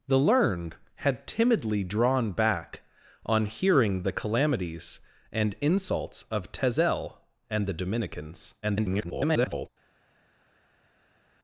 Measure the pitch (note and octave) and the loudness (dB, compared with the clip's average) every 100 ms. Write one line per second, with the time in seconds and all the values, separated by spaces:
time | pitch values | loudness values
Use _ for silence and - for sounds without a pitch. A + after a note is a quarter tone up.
0 | - C3+ D3+ C4 D#3 F2 E2+ - - - | 2 2 4 4 2 0 -4 -8 -20 -4
1 | C#3+ B2+ - - A#3+ G#3+ A2+ G#2 F#2 G#2 | -2 -2 -6 0 2 2 2 0 0 2
2 | B2 C3+ A2+ F2+ A2 F2+ - - _ _ | 4 4 0 2 2 0 -6 -18 _ _
3 | - _ - A2 G#2 - F#3+ D#3+ A2 F#2+ | -20 _ 0 0 0 0 2 4 4 2
4 | F#2 - G#2+ A#2 D3+ A#2 F2 E2 - - | -2 -2 -2 0 2 0 -2 -6 -10 -12
5 | - _ _ A2 G#2+ G2+ D3 F#3+ - F2 | -16 _ _ -2 -2 0 2 2 2 0
6 | D2 - - A2 F2 - C3 A#2 E3+ E2+ | -2 -8 -4 -6 -4 -2 0 2 0 0
7 | D#2 - _ _ _ G#2+ G2 E2 F#2 A#2 | -6 -12 _ _ _ -2 -2 -2 -2 -2
8 | F#2+ - D2+ E2+ - - G#2+ G#2 G#2 G2 | -2 -6 -8 -10 -10 -6 -2 0 0 -2
9 | F3 - D#3 D#3 B2 C#2 - _ _ _ | -2 -2 0 2 0 -2 -8 _ _ _
10 | _ _ _ _ _ _ _ _ _ _ | _ _ _ _ _ _ _ _ _ _
11 | _ _ _ _ | _ _ _ _